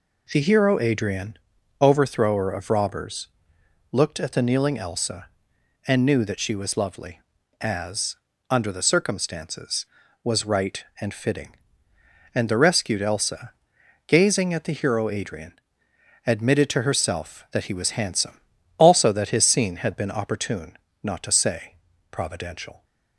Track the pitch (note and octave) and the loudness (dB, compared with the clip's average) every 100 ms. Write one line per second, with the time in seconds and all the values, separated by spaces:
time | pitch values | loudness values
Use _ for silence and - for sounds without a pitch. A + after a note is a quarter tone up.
0 | _ _ _ D3+ C#3+ G#3+ G3+ G3+ A#2 G#2+ | _ _ _ 0 4 4 4 2 0 0
1 | G#2+ F#2+ G2 - _ _ _ _ C#3 C#3+ | -2 -4 -8 -14 _ _ _ _ 6 6
2 | C3+ - G#2+ G#2 F#2+ G2 - G#2+ G2+ - | 2 2 2 2 -2 -4 -2 0 0 -4
3 | - - - _ _ _ _ _ _ A#2+ | -10 -12 -14 _ _ _ _ _ _ 2
4 | D3+ - D#3 - A#2+ C3 C#3+ B2 F2+ F2+ | 2 0 -4 -2 0 2 0 -2 -8 -6
5 | - F#2 - _ _ _ _ _ - B2+ | -8 -8 -16 _ _ _ _ _ 0 4
6 | C3 C#3 G2+ F#2+ - G#2 G2 - G2 - | 4 4 2 -4 -4 -4 -4 -2 -4 -6
7 | F2 - _ _ _ _ A2 F2+ F2 G#2 | -16 -18 _ _ _ _ -6 -4 -6 -6
8 | - - _ _ _ B2+ G#2+ F#2 - F3 | -8 -10 _ _ _ -2 -2 -2 0 0
9 | - G2 - E2+ D#2 - - - - _ | -2 -8 -8 -10 -12 -16 -8 -10 -10 _
10 | _ _ A#2+ A2 G#2 G2+ G2 - - - | _ _ -2 -2 0 0 0 -6 -16 -10
11 | G2+ - A2+ G2 C#2+ _ _ _ _ _ | -8 -6 -6 -6 -10 _ _ _ _ _
12 | _ _ _ B2+ A2+ A2+ E3 F3 - G#2 | _ _ _ -2 0 4 4 4 0 -2
13 | G2+ G#2 - - A#2+ _ _ _ _ _ | 0 -2 -4 -6 -16 _ _ _ _ _
14 | - D#3 G3+ G3 F3+ E3 - - C#3+ A2+ | 2 4 4 2 0 -2 -4 -2 0 0
15 | A2 G2+ F#2 D#2 D#2 _ _ _ _ _ | 0 -4 -8 -12 -16 _ _ _ _ _
16 | _ _ - A2 A#2 C#3 C#3+ C#3 B2 C3+ | _ _ -2 0 4 4 4 2 0 0
17 | - E2+ D2+ - - G#2+ - F#2 F2+ - | 0 -4 -8 -18 -6 -4 -4 -6 -4 -2
18 | G2+ - - - _ _ _ - D#3+ F3 | -2 -2 -4 -8 _ _ _ 6 8 8
19 | A#2+ G#2 G2+ A#2+ - - G#2 E2+ A2+ - | 2 2 -2 2 2 2 0 -2 -6 -4
20 | G2+ G#2+ G2+ A2+ - G#2 D#2 - _ _ | -6 -4 -6 -6 -4 -6 -8 -20 _ _
21 | G#2+ F2+ - - - E2 - _ _ _ | -8 -8 0 0 0 -4 -14 _ _ _
22 | _ - E2+ G2 F2 E2+ - - _ _ | _ -8 -8 -8 -12 -12 -16 -18 _ _
23 | _ | _